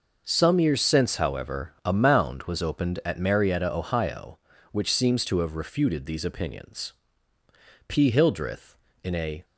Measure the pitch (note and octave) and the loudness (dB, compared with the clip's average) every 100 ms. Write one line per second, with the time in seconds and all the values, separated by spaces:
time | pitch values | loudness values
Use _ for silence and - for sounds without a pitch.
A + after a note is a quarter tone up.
0 | _ _ - - E3+ F3+ D#3+ C3+ - D3 | _ _ -6 2 4 6 4 2 4 4
1 | A#2+ - D2+ C2+ C2 C2+ C#2+ _ - G2 | 4 0 -2 -2 -6 -6 -8 _ -2 2
2 | C3 C3+ C#2+ C2 - F2 E2 - F2 F2+ | 4 4 2 -6 -8 -4 -4 -2 -4 -4
3 | E2+ E2+ F#2 G#2 G2 F2 F2+ E2 - A#2+ | -6 -4 0 2 2 0 -2 -4 -2 -2
4 | F#2 G#1+ G1+ - _ _ _ G#2 - - | -2 -6 -14 -18 _ _ _ -4 -2 0
5 | B2+ B2 - F2+ E2 D#2 D#2+ - C#3+ D#2 | 2 2 0 -2 -2 -4 -6 -2 -2 -2
6 | C#2 D#2+ F2 - E2+ - - - - _ | -6 -6 -6 -6 -8 -8 -16 -14 -14 _
7 | _ _ _ _ _ _ - _ - - | _ _ _ _ _ _ -20 _ -4 2
8 | C#3+ A2+ D#3+ G2+ C2 - - _ _ _ | 4 4 2 2 -8 -8 -16 _ _ _
9 | F#2+ F2 D#2+ D#2 _ | -6 -4 -4 -8 _